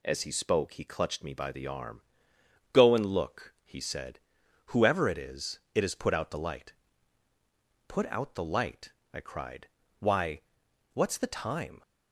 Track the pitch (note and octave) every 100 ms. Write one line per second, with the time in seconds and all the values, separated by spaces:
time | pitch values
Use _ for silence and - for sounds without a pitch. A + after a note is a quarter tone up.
0 | - D2+ D2+ - - E2+ C#2+ - - -
1 | F2 - D2+ C2+ C2+ C2+ C2+ C2+ A#1 A1+
2 | _ _ _ _ _ _ _ C3+ A#2+ A#2
3 | G2+ F#2+ D2 - - _ _ C2+ - C#2+
4 | C2 - _ _ _ _ - B2 A2 F3
5 | B2+ - C2 C#2 - - _ A2 F#2+ -
6 | G#2 E2+ D#2 D2+ E2 C2 - _ _ _
7 | _ _ _ _ _ _ _ _ _ -
8 | - G#2+ C#3 - E2 G2 G#2+ - - _
9 | _ - - D#2+ C2 B1+ - _ _ _
10 | G2+ G2 E2+ D2+ _ _ _ _ _ -
11 | G3 - A#3+ - - D#3 G2 - _ _
12 | _